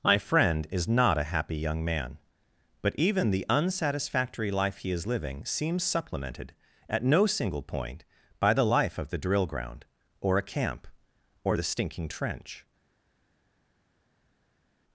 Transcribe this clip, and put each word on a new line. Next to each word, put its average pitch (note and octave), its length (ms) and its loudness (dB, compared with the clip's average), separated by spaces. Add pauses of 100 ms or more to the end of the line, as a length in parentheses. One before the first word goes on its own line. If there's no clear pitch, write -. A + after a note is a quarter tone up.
My G2+ 140 6
friend F2+ 540 2
is F2+ 160 0
not A2+ 320 4
a D2 60 0
happy D#2+ 320 -2
young D#2 280 -2
man, D2 320 -2 (640)
but - 160 0
even F3+ 320 2
the F#2+ 180 0
unsatisfactory C#3 1000 0
life G2 280 0
he F#2 120 -4
is E2+ 180 -2
living D2+ 380 -4
seems E3+ 400 -4
supplemented - 680 -4 (340)
at - 160 -2
no D3 220 6
single E2 380 -2
point C2 420 -6 (340)
by G#2 140 4
the B2+ 120 4
life A2 340 2
of D#2+ 100 -4
the E2+ 80 -4
drill F#2 300 2
ground A#1+ 400 -8 (340)
or F#2+ 160 2
a G2 60 2
camp E2+ 440 -4 (560)
or G2+ 140 2
the F2 80 0
stinking F2 460 -4
trench. - 580 -8 (2250)